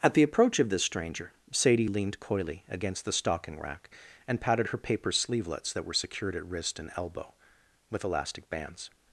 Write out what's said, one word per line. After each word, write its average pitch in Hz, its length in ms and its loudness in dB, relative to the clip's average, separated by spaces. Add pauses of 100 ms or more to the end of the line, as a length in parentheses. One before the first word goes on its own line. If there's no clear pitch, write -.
At 151 120 6
the 156 80 10
approach 226 340 6
of 123 120 4
this 92 140 0
stranger 82 480 -4 (200)
Sadie 117 360 6
leaned 101 360 -2
coyly 92 480 -4
against 92 360 -4
the 104 60 -4
stocking 82 480 -2
rack 76 300 -8 (400)
and 120 100 0
patted 117 300 2
her - 80 -4
paper - 340 -2
sleevelets 92 600 -2
that 87 120 -4
were 87 80 -8
secured - 440 -4
at 85 100 -6
wrist 87 320 -6
and 80 160 -10
elbow 87 380 -6 (580)
with 104 140 -4
elastic 80 440 -4
bands. 80 420 -8 (220)